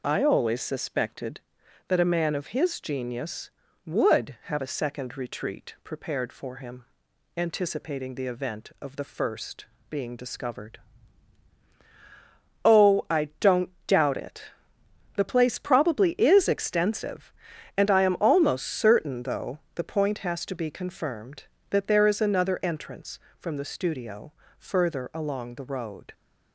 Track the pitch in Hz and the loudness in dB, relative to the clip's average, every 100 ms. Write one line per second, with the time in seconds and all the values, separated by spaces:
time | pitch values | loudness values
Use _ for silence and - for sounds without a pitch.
0 | 143 160 285 170 117 120 - 131 - - | 0 2 4 4 2 -2 -4 -6 -4 -2
1 | 113 - 120 151 _ _ _ _ _ 170 | -2 -4 -10 -10 _ _ _ _ _ 0
2 | 180 170 156 147 - 240 349 - - 139 | 2 2 0 -2 -4 -2 0 -2 -4 -4
3 | 120 120 160 - - _ _ _ - 170 | -2 -4 -6 -10 -14 _ _ _ -4 2
4 | 370 156 117 127 - 151 135 - 151 - | 4 4 0 -14 -6 -6 -4 -4 -4 -4
5 | 127 139 127 - 110 - - - - 156 | -8 -8 -8 -6 -6 -8 -14 -20 -12 -10
6 | - 139 123 - 131 127 127 123 _ _ | -6 -4 -4 -8 -12 -10 -12 -14 _ _
7 | _ _ _ - 170 - 175 147 - 139 | _ _ _ -4 -4 -4 -4 -4 -6 -6
8 | 131 127 127 123 135 107 - _ 139 135 | -6 -6 -6 -4 -6 -6 -12 _ -12 -8
9 | 143 - 127 107 - - - _ _ 147 | -10 -4 -4 -4 -12 -14 -20 _ _ -6
10 | 120 120 127 - 123 117 107 - _ - | -6 -8 -10 -8 -8 -8 -14 -18 _ -20
11 | _ _ _ _ _ _ _ _ _ _ | _ _ _ _ _ _ _ _ _ _
12 | - - - _ _ _ - 220 208 196 | -20 -20 -20 _ _ _ 6 8 8 6
13 | - 160 151 _ 202 180 180 _ - 180 | 0 -2 -2 _ 4 4 0 _ 2 4
14 | 147 135 - - - _ _ _ _ _ | 4 0 -8 -14 -20 _ _ _ _ _
15 | _ - 196 247 247 - - 262 311 277 | _ -4 0 2 2 0 2 6 6 4
16 | 180 - 240 392 - 160 - 170 185 208 | 2 4 6 6 4 -2 -2 0 0 -2
17 | 110 110 - _ - - - - 202 190 | -8 -10 -18 _ -20 -20 -6 0 4 4
18 | 190 185 214 359 240 131 - - 220 233 | 4 4 4 6 4 0 -6 2 4 4
19 | 147 123 123 107 113 151 _ - 165 202 | 2 -6 -4 -4 -6 -8 _ -8 -4 0
20 | 202 208 185 170 - 165 160 - 185 - | 0 -2 -4 -6 -8 -6 -6 -6 -10 -6
21 | 151 110 117 147 - _ _ 202 - 208 | -6 -6 -12 -16 -20 _ _ -2 2 4
22 | 208 208 208 190 180 185 175 156 - 127 | 4 2 2 2 0 0 -2 -4 -8 -14
23 | - - _ _ 180 143 139 - 180 143 | -14 -18 _ _ -8 -6 -8 -4 -4 -4
24 | 117 104 139 _ _ _ - 185 175 143 | -8 -10 -14 _ _ _ -4 0 0 -2
25 | 127 165 151 135 120 123 127 135 113 98 | -6 -6 -4 -4 -8 -10 -8 -6 -6 -10
26 | - - _ _ _ | -18 -20 _ _ _